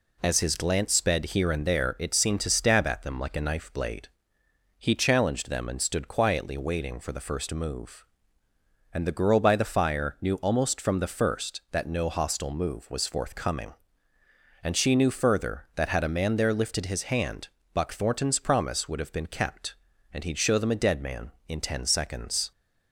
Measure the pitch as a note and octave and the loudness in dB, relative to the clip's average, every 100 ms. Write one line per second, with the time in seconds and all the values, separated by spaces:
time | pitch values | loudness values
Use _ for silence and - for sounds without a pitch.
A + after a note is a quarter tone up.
0 | _ _ F2 E2+ E2+ - E2+ F#2+ G#2+ - | _ _ 0 2 0 0 2 2 2 2
1 | - E2 D2+ G2+ E2+ D2+ D2+ E2 B1+ - | 2 2 2 2 2 2 2 2 0 -2
2 | E2+ - A2+ G#2 F2+ - A#2 A2 D2 A#1+ | -2 0 2 0 0 2 4 4 2 -4
3 | C2+ C2 C2+ - D2+ D#2+ - C#2 A#1+ G#1 | -6 -6 -4 -4 -2 -4 -6 -6 -4 -6
4 | - _ _ _ _ _ _ _ - A2+ | -14 _ _ _ _ _ _ _ 0 2
5 | - B2+ F#2+ C2+ - C2 A#1+ B1+ - E2+ | 4 4 4 0 -4 -6 -4 -4 -2 -4
6 | C2+ - A2+ D#2+ - C#2 C#2 E2+ C2+ B1 | -4 0 2 2 -2 -6 -2 -2 -4 -8
7 | - C#2 - C#2+ - D#2+ D#2+ C2 A#1 - | -8 -10 -6 -6 -4 -4 -4 -6 -12 -18
8 | _ _ _ _ _ _ _ _ _ F2 | _ _ _ _ _ _ _ _ _ -2
9 | F2 E2 F#2 A2 G#2 G#2 A2 G#2 E2 D2 | -2 2 4 6 6 4 2 2 2 0
10 | D2 - F#2 F#2+ F#2+ A#2+ C3+ - - F#2+ | -4 -2 -2 0 2 2 0 -2 0 0
11 | F2 - G#2+ A1+ - - _ E2+ D#2 E2+ | -2 0 0 0 -8 -10 _ -4 -2 -2
12 | E2 E2+ D2+ - C#2+ C#2+ F2 A#1+ - C2+ | -2 0 -2 -2 -4 -2 -2 -4 -8 -6
13 | - D2+ A#1+ - F#2+ D2 G#1+ - _ _ | -4 -4 -6 -4 -4 -4 -8 -16 _ _
14 | _ _ _ _ _ _ F2 F2 C3 C3 | _ _ _ _ _ _ -4 0 4 6
15 | C3 - B2+ G2 C2 A1+ - - D#2 F2+ | 4 4 2 2 0 -8 -10 -4 0 0
16 | D#2 E2 G2 A2+ A2 G#2+ A2 - F#2 F#2+ | 2 2 2 2 2 2 -2 -2 -4 -6
17 | - B2 D2+ - - _ _ F2 E2 - | -2 -2 -2 -6 -16 _ _ -4 -4 -2
18 | G#2 A#2+ C#3 C3+ - C3 C#2 B1 - D2 | -2 0 0 0 2 0 0 -4 -4 -6
19 | D2 D#2+ D#2+ - G2+ - - - _ _ | -4 -6 -6 -4 -4 -4 -14 -14 _ _
20 | _ D2+ D#2 D2+ - G#2+ A2+ A2 G#2+ D2+ | _ -8 -6 -2 2 2 2 2 2 2
21 | C#2 A#1+ B1+ _ - D#2 - C2 B1 - | -4 -8 -12 _ -8 -6 -4 -4 0 -2
22 | D2 B1+ A1+ - - _ _ _ _ | -2 -8 -6 -6 -6 _ _ _ _